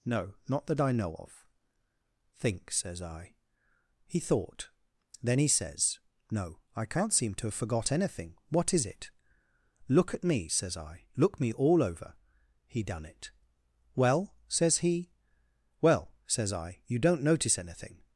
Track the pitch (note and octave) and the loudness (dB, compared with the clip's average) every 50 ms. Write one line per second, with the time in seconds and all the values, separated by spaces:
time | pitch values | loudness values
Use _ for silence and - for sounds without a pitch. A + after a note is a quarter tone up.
0 | _ B2 A#2+ G#2+ F2+ G2 - _ _ - C3 C#3+ - - D#3 C#3 C#3 C3+ B2+ A#2 | _ -2 -2 -2 -4 -6 -12 _ _ -4 -4 -4 -2 -2 0 2 2 2 2 0
1 | G2+ E2+ D#2+ - - - - - _ _ _ _ _ _ _ _ _ _ _ _ | 0 -2 -6 -10 -14 -16 -20 -20 _ _ _ _ _ _ _ _ _ _ _ _
2 | _ _ _ _ _ _ _ - - A#2+ F#2+ E2+ _ - - - - F#2+ F2 F2 | _ _ _ _ _ _ _ -2 -2 -2 -2 -2 _ -4 -4 -4 -4 -4 -8 -8
3 | F2+ E2+ D#2+ D#2+ F2 - _ _ _ _ _ _ _ _ _ _ _ _ _ _ | -10 -10 -10 -12 -14 -16 _ _ _ _ _ _ _ _ _ _ _ _ _ _
4 | _ _ - F3 - - D#3 A2 E2+ - - - - - _ _ _ _ _ _ | _ _ -4 -4 2 2 2 2 2 -4 -10 -16 -16 -16 _ _ _ _ _ _
5 | _ _ - _ - A#2 B2 C3+ D3+ C#3+ - - F#2 D2+ C#2+ - - - - - | _ _ -16 _ 0 2 2 4 4 4 4 2 2 -2 -2 -2 -2 -2 -2 -4
6 | _ _ _ _ _ _ G#2+ G#2+ F#2+ E2+ D#2 - _ _ _ A#2 A2 - - D#3+ | _ _ _ _ _ _ -4 -4 -4 -6 -10 -16 _ _ _ -6 -6 -2 0 0
7 | G3+ A3+ - - B2 A2 G2 - - A2 - - - G#2+ B2 A#2 A2 - C#3 E3 | 0 2 2 2 2 0 -4 -4 -6 -6 -4 -4 -4 -2 -2 0 0 0 0 0
8 | G3 - - - E2+ E2 - _ _ _ C#3+ F3 E3+ - - E3+ A#2 - - _ | 0 -2 -4 -10 -14 -14 -16 _ _ _ 0 0 2 2 0 0 0 -2 -10 _
9 | - - _ _ _ _ _ _ _ _ _ _ _ _ _ _ - - B2+ E3+ | -16 -18 _ _ _ _ _ _ _ _ _ _ _ _ _ _ -2 4 4 4
10 | F3+ - - - - F3 D#3 A2 E2 - - - G2+ F#2 - E2 D#2 D2+ E2 - | 4 2 -4 -2 0 0 0 0 -2 -2 -4 -4 -4 -4 -8 -10 -10 -14 -16 -20
11 | - _ _ - D#3 G3 - - - A2+ A2+ - C3+ D3+ F3+ E3+ C3 F#2 E2+ - | -20 _ _ 2 2 2 2 -2 -4 -4 0 2 4 4 4 4 4 0 -2 -8
12 | - - - _ _ _ _ _ _ _ _ _ _ _ - A#2+ G2+ F2+ F#2+ D#2+ | -14 -18 -18 _ _ _ _ _ _ _ _ _ _ _ -6 -6 -4 -4 -8 -10
13 | D#2 D2+ - _ - - _ _ _ _ _ _ _ _ _ _ _ _ _ B2+ | -10 -14 -16 _ -18 -18 _ _ _ _ _ _ _ _ _ _ _ _ _ 2
14 | B2+ B2 C3+ E3 G3+ - - _ _ _ - - E3+ E3 D#3 - - F3 E3+ F3 | 4 4 4 2 0 -4 -12 _ _ _ 0 2 2 2 2 2 2 0 0 0
15 | F3 _ _ _ _ _ _ _ _ _ _ _ _ _ _ _ - E3 D3+ G2 | -4 _ _ _ _ _ _ _ _ _ _ _ _ _ _ _ 4 6 6 4
16 | - - - _ _ - - - A2 G2+ G2+ F2 D#2+ F2 F#2+ _ _ - A#2+ A#2+ | 0 -8 -20 _ _ -6 -2 -2 -2 -2 -2 -4 -6 -8 -12 _ _ -4 -2 2
17 | A2+ E3 F3+ C#3+ C3 D3 E3 - - - - - F2+ F2 - - - - E2+ E2 | 4 2 2 4 2 2 2 2 2 0 0 -2 -2 -12 -14 -14 -16 -16 -16 -20
18 | - _ _ | -20 _ _